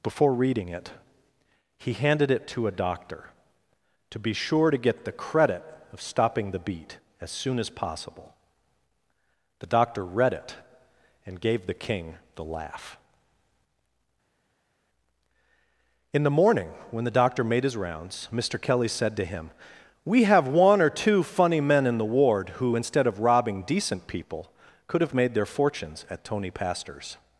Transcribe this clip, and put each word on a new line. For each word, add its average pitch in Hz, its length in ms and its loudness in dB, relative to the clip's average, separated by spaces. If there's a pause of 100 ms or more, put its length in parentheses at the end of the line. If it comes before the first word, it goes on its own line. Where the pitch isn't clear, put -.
Before 143 300 2
reading 120 360 -2
it 87 220 -12 (840)
he - 160 -6
handed 147 360 2
it 127 200 0
to 117 180 -4
a 101 40 -2
doctor, 90 540 -6 (880)
to - 80 -14
be 107 140 -4
sure 156 360 2
to 143 80 2
get 117 260 0
the 101 80 -8
credit 131 520 0 (280)
of - 80 -18
stopping 117 520 -2
the 92 80 -6
beat 85 400 -10 (200)
as 82 120 -14
soon 131 260 -6
as 113 140 -6
possible. - 640 -10 (1300)
The - 40 -12
doctor 117 400 0
read 107 260 2
it - 240 -10 (680)
and 92 160 -14
gave 113 240 -2
the 92 80 -6
King 85 440 -8 (180)
the 82 80 -12
laugh. 80 560 -12 (3250)
In 147 120 2
the 143 60 4
morning, 151 380 4 (220)
when 117 160 -4
the 120 40 0
doctor 123 320 4
made 117 220 2
his 127 120 -2
rounds, 85 560 -10
Mister 117 260 -4
Kelly 123 300 2
said 110 280 -2
to 101 80 -2
him: 85 260 -8 (540)
"We 226 200 4
have 185 240 6
one 185 320 6
or 151 100 4
two 208 340 2
funny 170 360 2
men 143 260 4
in 117 120 0
the 110 140 -2
ward 107 440 4
who, 120 200 0
instead 123 300 0
of 104 140 -2
robbing 117 420 2
decent 135 440 -4
people, 80 440 -10 (360)
could - 140 -2
have 151 140 0
made 123 200 2
their 104 120 2
fortunes 143 600 -2
at 87 140 -10
Tony 98 280 -6
Pastor's." 87 680 -8 (240)